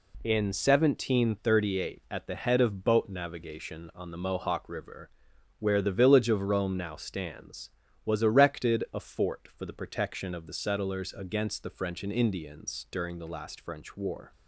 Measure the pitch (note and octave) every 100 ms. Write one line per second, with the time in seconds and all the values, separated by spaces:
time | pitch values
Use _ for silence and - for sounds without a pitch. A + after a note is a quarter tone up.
0 | _ - A2+ A2 G#2 F#2+ - C#3 D#3 -
1 | - B2+ A#2 G#2 A#2 A2 G#2 F#2+ E2+ -
2 | _ G2 - F2+ B2 B2 A#2+ G2 G2+ A#2
3 | - F#2 F2 E2+ E2 D#2 - E2 E2 -
4 | F2 E2+ F#2+ F#2 - F2 - E2 - -
5 | - _ - - _ _ G#2+ G2+ G2 F#2+
6 | B2+ C#3 A2+ G#2 G2 G2+ G2 F#2 E2+ D#2
7 | - G2+ F2+ - - - - _ _ _
8 | - G#2+ A2 A#2 C#3 - A#2+ A2+ - G#2
9 | - - F#2+ C#2+ - _ F#2 - F#2 -
10 | G#2+ - F#2 F2 D#2+ - G#2 G2+ F#2+ F#2+
11 | F#2+ - F#2 G#2+ G#2+ - F#2+ - F2+ F2
12 | G2 G2+ A#2 F#2 D2+ D2 - - - F#2
13 | F2 F2 E2 D#2+ D#2 - - D#2 - -
14 | G2 E2 G1+ _